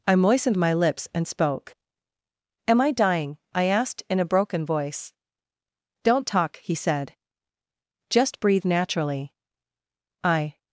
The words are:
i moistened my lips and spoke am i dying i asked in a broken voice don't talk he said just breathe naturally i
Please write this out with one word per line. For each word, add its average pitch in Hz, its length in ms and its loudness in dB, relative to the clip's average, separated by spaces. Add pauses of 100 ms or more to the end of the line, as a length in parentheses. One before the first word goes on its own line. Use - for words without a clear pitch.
i 190 80 4
moistened 208 420 2
my 170 160 2
lips 165 400 0
and 170 140 -2
spoke - 480 -4 (920)
am 233 140 4
i 285 100 2
dying 175 460 0 (160)
i 185 120 0
asked 202 440 -2
in 185 100 0
a 180 60 2
broken 185 400 0
voice 147 480 -6 (920)
don't 254 220 2
talk 175 320 -2
he - 180 -4
said 143 400 -4 (920)
just 254 300 0
breathe 196 260 2
naturally 156 680 -2 (920)
i 156 360 -2 (140)